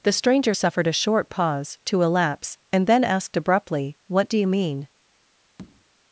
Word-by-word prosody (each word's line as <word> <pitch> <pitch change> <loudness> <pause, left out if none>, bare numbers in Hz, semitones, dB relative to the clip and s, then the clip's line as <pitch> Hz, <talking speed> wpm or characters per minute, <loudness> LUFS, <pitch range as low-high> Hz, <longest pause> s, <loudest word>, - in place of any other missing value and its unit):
The 205 - +3
stranger 250 +1 +3
suffered 175 -3 0
a 165 - +2
short 215 +6 +1
pause 150 -6 -3
to 185 -4 +1
elapse, 170 -3 -1
and 190 0 +2
then 240 +4 +5
asked 190 -4 -2
abruptly, 160 -5 -1
'What 195 +1 +1
do 220 - -1
you 200 -2 +1
mean? 160 -8 -2
185 Hz, 155 wpm, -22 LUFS, 165-205 Hz, -, then